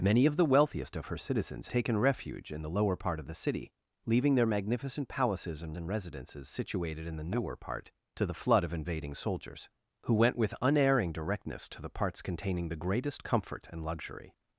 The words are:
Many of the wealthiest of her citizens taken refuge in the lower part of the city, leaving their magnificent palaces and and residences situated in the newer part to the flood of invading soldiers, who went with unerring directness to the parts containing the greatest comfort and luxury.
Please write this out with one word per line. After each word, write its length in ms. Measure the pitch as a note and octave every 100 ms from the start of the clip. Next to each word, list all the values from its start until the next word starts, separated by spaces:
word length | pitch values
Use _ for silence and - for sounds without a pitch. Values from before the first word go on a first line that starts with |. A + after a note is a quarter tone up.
Many 220 | F#2 A2+
of 100 | C#3+
the 100 | D3
wealthiest 500 | D#3+ C3 D3+ D#2+ B1+
of 120 | D#2+ -
her 100 | E2
citizens 500 | - B2+ - A#1 -
taken 300 | B2 A#2 G#2+
refuge 560 | B2+ C3+ - G1+ -
in 80 | D#2
the 80 | D#2
lower 260 | F2+ G#2
part 260 | F2+ F#2 D#2+
of 60 | C#2
the 80 |
city, 380 | D#2+ - G#2 - _ _ _
leaving 300 | - A#2 C#3+
their 120 | C3+ A2+
magnificent 640 | G#2 G2+ A#2+ C3+ - C3+
palaces 540 | - B2 F#2+ F2+ D2+
and 160 | D#2+ D#2+
and 160 | E2
residences 580 | G#2+ F2+ C#2 B1+ C#2+ C#2
situated 580 | - - F#2+ E2 D#2 E2
in 120 | D#2+
the 120 | D#2+
newer 280 | A#2 E2+ B1+
part 340 | - A1+ - _ _ -
to 80 |
the 160 | F2+ E2+
flood 240 | A#2+ A2+
of 80 | E2
invading 420 | E2 D#2 D#2+ D2
soldiers, 540 | C#2+ A2 F#2 - - - _ _ _
who 100 | -
went 240 | A2 A#2 -
with 160 | G#2+ -
unerring 500 | C3 D3 C3+ C3+ F2+
directness 560 | D#2+ D#2+ G#2 - A#1+ -
to 140 | -
the 80 | D2+
parts 320 | - G2 -
containing 480 | - F2 G2 F2 E2+
the 80 | D#2+
greatest 460 | F2+ G#2+ C#3+ -
comfort 440 | - A2+ - - -
and 100 | E2
luxury. 520 | D#2+ E2 - G1+ - _ _